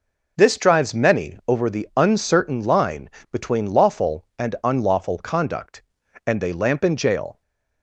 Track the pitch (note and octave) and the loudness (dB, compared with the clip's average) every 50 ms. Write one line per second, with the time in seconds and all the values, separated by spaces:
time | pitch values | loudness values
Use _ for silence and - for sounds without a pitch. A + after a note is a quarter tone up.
0 | _ _ _ _ _ _ _ - F#3+ B3 - - - F#3 E3+ D#3+ C#3+ A2 - A2+ | _ _ _ _ _ _ _ 4 4 4 4 2 2 4 4 4 2 0 -2 2
1 | B2+ F3 G3 A#2 D#2 D2 D#2+ - _ - B2 A2+ A#2+ A2+ G2+ G#2+ - - _ C3 | 2 4 2 2 -2 -8 -14 -8 _ -2 0 0 0 -2 -2 -4 -8 -2 _ 2
2 | D#3 G3+ A3 G3+ - - E3+ E3+ - - C3+ A#2+ G#2 A2 D3+ G3 D3 F#2 D#2 C#2+ | 2 2 2 0 0 0 0 0 0 0 -6 -4 0 0 2 2 0 -2 -6 -10
3 | C2 B1+ - - - _ - A#2+ - - B2 A2+ G#2+ G2 F#2+ B2+ F#3+ G#3 - - | -14 -18 -20 -20 -18 _ -10 -10 -4 -2 -2 -2 -2 0 2 4 2 2 2 0
4 | G2 E2 D#2 D#2+ _ _ _ - A#2+ A#2 - - - B2 C3+ C3 G#2+ G2 F#2+ F#2 | -2 -2 -2 -6 _ _ _ -6 -6 -6 -4 -4 -4 -2 -2 0 0 0 0 0
5 | - - F#2 E2+ - - - E3+ E3 A#2+ - - - _ - - _ _ _ _ | 0 -4 -8 -6 -6 -4 -4 -4 -2 -4 -6 -8 -10 _ -20 -20 _ _ _ _
6 | _ _ _ - _ - A2+ G#2 F2+ F2+ F2 E2+ G#2 A#2+ C#3+ D3 - F3+ D#3+ - | _ _ _ -6 _ -2 -2 0 -2 -4 -2 -2 0 0 0 0 0 -2 0 0
7 | - B2 G2 D2+ G1+ - - _ _ _ _ _ _ _ _ _ | 0 0 0 -2 -4 -10 -14 _ _ _ _ _ _ _ _ _